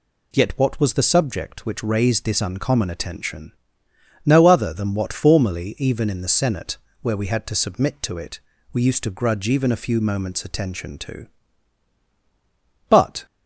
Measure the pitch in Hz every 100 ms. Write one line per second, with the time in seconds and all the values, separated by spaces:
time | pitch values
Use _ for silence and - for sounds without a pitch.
0 | _ _ _ 135 113 - 131 - 143 -
1 | - 175 147 - 78 - - 104 107 110
2 | 123 113 - 101 95 92 - 123 92 85
3 | 90 85 - 78 78 _ _ _ _ _
4 | _ _ - 160 170 175 92 80 101 98
5 | 107 - 147 160 113 85 90 - 135 113
6 | 107 92 90 - 131 90 - - _ _
7 | 123 101 101 110 - 104 - 92 143 -
8 | - 87 - - _ _ _ 120 123 -
9 | 113 95 120 104 101 135 127 113 - 117
10 | 107 101 95 - - - 95 90 78 71
11 | - - - _ _ _ _ _ _ _
12 | _ _ _ _ _ _ _ _ _ 202
13 | - - - _